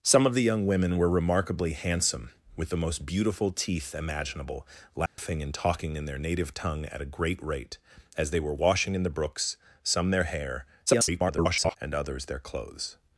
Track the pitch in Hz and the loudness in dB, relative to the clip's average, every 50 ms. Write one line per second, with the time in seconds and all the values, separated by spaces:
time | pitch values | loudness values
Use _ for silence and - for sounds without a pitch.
0 | - - - 135 135 131 120 131 120 110 110 107 98 98 98 92 92 87 90 87 | 6 6 6 8 6 6 4 4 4 4 4 4 4 4 4 4 4 4 4 4
1 | 87 87 90 90 82 87 87 95 92 - 87 76 90 82 71 - - 90 85 82 | 4 4 4 4 4 4 4 2 2 0 -2 -2 0 -2 -2 -4 -2 -2 0 2
2 | - - - 64 57 - - _ _ - - - 82 - 92 82 82 82 78 - | 0 0 -2 -2 -10 -12 -16 _ _ -14 -6 -6 -4 -2 0 0 0 -2 -2 -4
3 | 73 71 85 98 107 110 92 - 107 98 90 - - - 90 82 - - - 80 | -6 -4 -2 0 0 0 0 0 -2 -2 -2 -2 -2 -2 -2 -2 -4 -6 -8 -6
4 | 80 80 76 76 76 - - 76 69 67 65 65 - - - - - - _ - | -6 -4 -4 -4 -4 -6 -6 -8 -8 -8 -8 -10 -10 -14 -20 -20 -20 -14 _ -4
5 | 82 - _ - - - 87 76 73 71 73 - - 87 85 - - 78 78 76 | -4 -4 _ -8 -6 -4 -4 -4 -4 -6 -6 0 0 0 0 0 -4 -6 -4 -4
6 | 76 73 69 67 76 80 87 87 85 71 - - - 85 76 76 76 - - - | -6 -6 -6 -4 -2 -2 0 0 -2 -4 -6 -6 -4 -4 -4 -4 -6 -8 -8 -8
7 | 73 69 71 - 85 82 90 - 73 78 76 67 60 - - - _ _ - - | -10 -10 -4 -2 -2 -2 -2 -2 -4 -6 -6 -6 -6 -12 -16 -18 _ _ -20 -20
8 | - _ - - 80 73 80 85 76 76 73 69 82 87 95 - - - 95 92 | -20 _ -4 -4 -2 0 0 -2 0 -2 -2 4 4 4 4 4 0 0 0 0
9 | 92 90 71 78 76 76 - - - - - _ _ - - _ _ - - 87 | 0 0 0 -2 -4 -4 -2 -4 -4 -4 -6 _ _ -20 -20 _ _ 0 2 2
10 | 87 95 95 92 85 - - 78 71 67 64 62 - _ - _ _ - - 117 | 2 4 4 2 2 0 -2 -4 -4 -6 -6 -8 -10 _ -20 _ _ 2 4 4
11 | - - 90 90 90 92 92 - 85 - 90 - - - - - - - - 73 | 4 0 0 0 0 0 2 2 2 2 2 4 2 0 0 0 -6 -2 -2 -2
12 | 71 71 67 67 67 - 71 67 - - - 64 53 50 - - - - - _ | -2 -2 -4 -6 -4 -6 -6 -8 -6 -6 -8 -6 -8 -8 -10 -10 -10 -10 -10 _
13 | _ _ _ | _ _ _